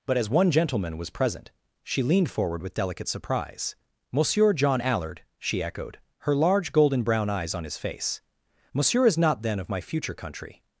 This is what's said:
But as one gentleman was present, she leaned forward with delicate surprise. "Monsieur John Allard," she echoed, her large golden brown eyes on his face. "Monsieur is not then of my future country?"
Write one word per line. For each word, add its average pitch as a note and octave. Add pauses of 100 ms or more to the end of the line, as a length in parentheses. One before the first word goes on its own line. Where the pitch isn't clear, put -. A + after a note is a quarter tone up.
But C3
as A2
one E3+
gentleman A2
was E2+
present, - (320)
she -
leaned D#3+
forward E2+
with F#2
delicate F#2
surprise. - (360)
"Monsieur G3+
John C3+
Allard," F2 (180)
she -
echoed, E2 (200)
her D3
large F3
golden C3+
brown A2
eyes F2+
on F2
his D#2
face. - (520)
"Monsieur A#3
is F3
not D3+
then A2
of F#2
my F#2+
future -
country?" - (160)